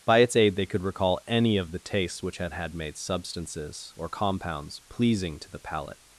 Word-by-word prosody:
By 115 0 +8
its 120 0 +7
aid 105 -4 +7
they 95 - +1
could 90 - -3
recall 95 -1 +1
any 115 -2 +4
of 90 -4 -2
the 90 - -6
tastes 90 -3 -2
which 95 +1 -5
had 90 -2 -4
had 85 -1 -6
made 80 -3 -7
substances 90 -4 -6
or - - -8
compounds 85 -7 -3
pleasing 100 -10 +1
to - - -13
the - - -13
palate. - - -8
95 Hz, 205 wpm, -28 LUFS, 85-105 Hz, -, By